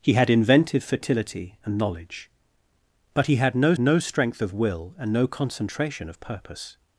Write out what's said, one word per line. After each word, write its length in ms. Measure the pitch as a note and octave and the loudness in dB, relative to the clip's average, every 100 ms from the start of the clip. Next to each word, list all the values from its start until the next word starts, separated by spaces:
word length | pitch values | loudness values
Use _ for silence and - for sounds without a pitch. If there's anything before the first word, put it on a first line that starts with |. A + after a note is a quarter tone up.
He 100 | - | 2
had 180 | B2 A#2 | 2 4
inventive 520 | A#2 A2 C#3 E3 C3+ | 4 6 4 4 -4
fertility 760 | - B2+ - A#2 G#2+ F#2 F2+ _ | -2 -6 -2 -2 -2 -10 -14 _
and 140 | - G#2 | -6 -2
knowledge, 540 | G#2+ E2+ E2 - - _ _ _ _ _ _ _ _ | -2 -4 -12 -16 -18 _ _ _ _ _ _ _ _
but 140 | - C3+ | -2 2
he 80 | |
had 180 | C3 C3 | 2 2
no 220 | B2 D3 F3 | 2 2 4
no 220 | B2+ E3 | 4 2
strength 420 | - - A#2+ - | 0 0 0 -2
of 140 | G2+ | -6
will 400 | G2+ A2 E2+ F2 - | 0 -2 -2 -10 -8
and 160 | A#2 | -2
no 140 | A2+ B2+ | 0 0
concentration 800 | - C3 - G#2 - D3+ - D#2+ | -2 -6 -4 -6 -4 -6 -6 -12
of 100 | D#2+ | -12
purpose. 580 | - G#2+ - C#2+ - - _ | -12 -12 -12 -16 -16 -20 _